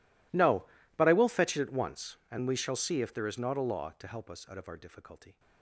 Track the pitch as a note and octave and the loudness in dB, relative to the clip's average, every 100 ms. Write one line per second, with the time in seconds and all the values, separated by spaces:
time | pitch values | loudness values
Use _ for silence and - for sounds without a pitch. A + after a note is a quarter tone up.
0 | _ _ _ F3 E3+ G2 - _ _ - | _ _ _ 4 4 4 -2 _ _ 2
1 | D#3+ F3 A#3+ - E3+ D3+ C3+ C3 F2 C2+ | 6 6 6 4 0 0 -2 -2 -4 -6
2 | - - _ A#2 B2+ C3 - B2+ - E3 | -16 -16 _ -4 -2 -2 -4 -4 -2 -2
3 | A2+ - G#2+ A2 B2 C#3 B2+ F#2 D2+ - | -4 -4 -6 -4 -4 -2 -2 -4 -6 -10
4 | - A2 G2+ F2 - G2 F2+ E2 E2+ - | -12 -12 -12 -16 -14 -14 -12 -14 -16 -20
5 | - E2+ - _ _ _ | -20 -20 -20 _ _ _